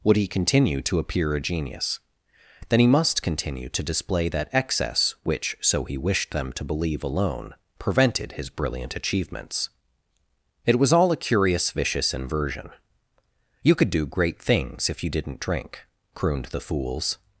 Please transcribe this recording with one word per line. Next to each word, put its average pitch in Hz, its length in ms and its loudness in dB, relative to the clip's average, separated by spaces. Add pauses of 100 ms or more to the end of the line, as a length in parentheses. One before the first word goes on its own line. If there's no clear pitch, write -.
Would 104 140 6
he 104 100 2
continue 92 540 2
to 85 160 0
appear 78 380 0
a 73 60 -2
genius, 73 580 -6 (680)
then 113 100 4
he 120 80 8
must 147 340 4
continue 69 480 -4
to - 140 -4
display 82 460 -2
that 76 220 -4
excess - 640 -2 (100)
which - 380 -4
so 71 220 0
he 67 140 -6
wished 85 340 0
them 67 220 -4
to - 100 -8
believe 78 400 -2
alone 69 500 -2 (240)
prevented 110 560 0
his 67 160 -8
brilliant 62 460 -4
achievements. - 760 -4 (960)
It 117 140 6
was 127 140 6
all 175 180 6
a 156 60 0
curious, 95 520 2
vicious - 440 -2
inversion. 67 560 -4 (920)
"You 160 140 6
could 123 140 2
do 82 180 0
great 85 340 -2
things 80 480 0
if - 140 -6
you 87 80 -4
didn't 78 280 -4
drink," - 460 -6 (300)
crooned 71 300 -2
the - 160 -8
fools. 67 580 -4 (200)